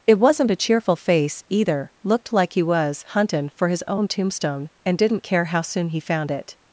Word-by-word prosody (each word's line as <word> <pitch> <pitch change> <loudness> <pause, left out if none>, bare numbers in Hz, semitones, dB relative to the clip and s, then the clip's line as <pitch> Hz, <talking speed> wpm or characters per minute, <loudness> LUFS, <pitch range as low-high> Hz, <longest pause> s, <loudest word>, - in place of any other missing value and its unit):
It 220 -2 +8
wasn't 275 -1 +5
a - - +3
cheerful 225 -1 +2
face, 155 -3 0
either; 175 -9 0
looked 225 +4 0
like 185 -5 +2
he 180 - +2
was 160 -4 0
huntin' 185 -9 0
for 180 +5 -1
his 175 -1 -2
own 205 +1 -1
tombstone, 160 -8 -3 0.2
and 180 -1 +1
didn't 215 0 +2
care 175 -3 +1
how 170 0 -1
soon 170 +1 -3
he 160 0 -4
found 155 -1 -3
it. 140 - -7
180 Hz, 205 wpm, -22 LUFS, 160-210 Hz, 0.2 s, It